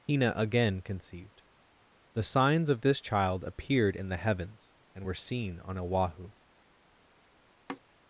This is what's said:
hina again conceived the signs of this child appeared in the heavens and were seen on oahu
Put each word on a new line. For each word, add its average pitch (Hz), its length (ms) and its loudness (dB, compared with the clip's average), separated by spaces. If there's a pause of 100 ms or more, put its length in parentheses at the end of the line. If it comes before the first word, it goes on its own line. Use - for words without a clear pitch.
hina 135 280 2
again 107 460 2
conceived 92 600 -12 (680)
the 113 100 -2
signs 147 460 4
of 123 120 2
this 139 200 2
child 92 420 0
appeared 113 520 0
in 95 140 -8
the 90 80 -4
heavens 95 580 -4 (180)
and 98 120 -12
were 92 100 -4
seen 98 460 -6
on 92 180 -8
oahu 90 540 -2 (1800)